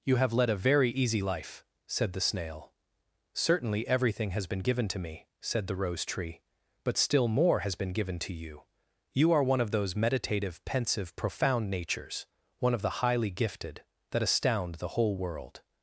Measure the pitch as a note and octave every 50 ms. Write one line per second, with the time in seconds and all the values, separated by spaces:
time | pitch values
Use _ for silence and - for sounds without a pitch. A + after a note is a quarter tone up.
0 | _ C3+ B2+ A#2+ C3 A#2+ A2+ A#2+ B2 A2+ G#2+ F#2+ F#2 B2+ C#3+ D3 C3+ B2 A#2 C3+
1 | B2+ A2+ A2 G#2 F#2+ F#2+ F#2 E2+ F2+ - - - _ _ _ _ _ - - -
2 | A#2+ G2 F2+ F#2+ - - - F#2 E2 D#2+ D#2 D#2 - _ _ _ _ _ _ _
3 | _ _ _ _ _ _ _ - - - E3+ E3 B2+ A2 G#2 G#2 A2+ B2+ B2+ B2
4 | B2+ A#2 - - A2+ G2 F2+ A2 F#2+ E2+ G2 F#2+ F2+ B2 B2 B2 A#2 G2 - G2
5 | F2 E2 D#2 - - _ _ _ - - - A2+ G2 F2 G2 F2+ G2 F2+ F2 -
6 | - - - - F2 E2 D#2+ - _ _ _ _ _ _ _ _ _ B2 A2+ -
7 | - - - C#3 B2 A#2 A2 B2+ E3 F3+ C#3 G#2 F2 G2+ F2+ - G2 F#2 F#2 A2
8 | G2+ F#2+ F2+ E2+ - - F2 E2 E2 D#2 D2+ D2 _ _ _ _ _ _ _ _
9 | _ _ _ B2+ D3+ E3+ E3+ D3+ C#3 B2+ C3 B2+ A#2+ G#2+ G#2+ G#2 G2+ F#2+ F2 G#2+
10 | G#2+ A#2 C3+ B2 - - A2 G2+ G2 F#2 E2+ - _ - - C3 A#2+ - - G#2+
11 | F#2+ - _ - - G2+ - - - C#3 C3 A#2+ A2 F#2+ G2 F2+ E2+ - - -
12 | C#2+ - - - - _ _ _ _ _ _ _ B2+ B2 B2 G#2 G2+ G2 - -
13 | - B2 B2 A#2+ A2+ G2+ F2+ - A#2 A2 - - - D#2+ D2+ - - _ _ _
14 | _ _ - A#2+ A2 - - - - C3 A#2 G#2 F2+ F2 E2 - F2+ F#2 - -
15 | A#2 G#2+ G2+ F#2 F#2 F2 E2 D2 C2 B1 _ - _ _ _ _